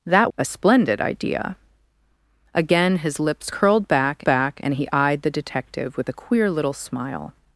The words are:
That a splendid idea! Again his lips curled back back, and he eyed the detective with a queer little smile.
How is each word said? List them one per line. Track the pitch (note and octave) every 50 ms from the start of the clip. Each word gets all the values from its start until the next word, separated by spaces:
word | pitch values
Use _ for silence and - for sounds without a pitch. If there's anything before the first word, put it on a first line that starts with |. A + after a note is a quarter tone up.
| _
That | F3 F3 G3 A#3 - -
a | - C#3+
splendid | - - - - F#3+ A#3+ C4 G3 C3 G2+ -
idea! | - - - - - - - - - - F#3+ _ _ _ _ _ _ _ _ _ _ _ _ _ _ _ _ _ _ _ _
Again | E3+ E3 D#3 E3+ E3+ F3+ F#3 F#3+
his | E3+ D3+ D#3+ C#3+ -
lips | D3+ D#3 D3+ _ -
curled | - - - - G3+ G#3 A3 G3+
back | - D#3+ C3+ C3+ C#3 D3 _ -
back, | D#3+ C3+ B2+ C3 C#3+ - - -
and | C#3+ C#3+
he | C3+ C#3+ -
eyed | - C#3+ C#3 C#3+ C#3+ C#3+
the | - D#3
detective | D3 D3+ D3 - - C3 - _ - C#3 C3 C3 -
with | - B2+ -
a | -
queer | - - - A#3+ A#3 G#3+ G3+
little | E3+ D3+ D3 C#3 C#3+
smile. | - - - - - B2 C3+ A#2 D2+ D2 D3+ - _ _ _ _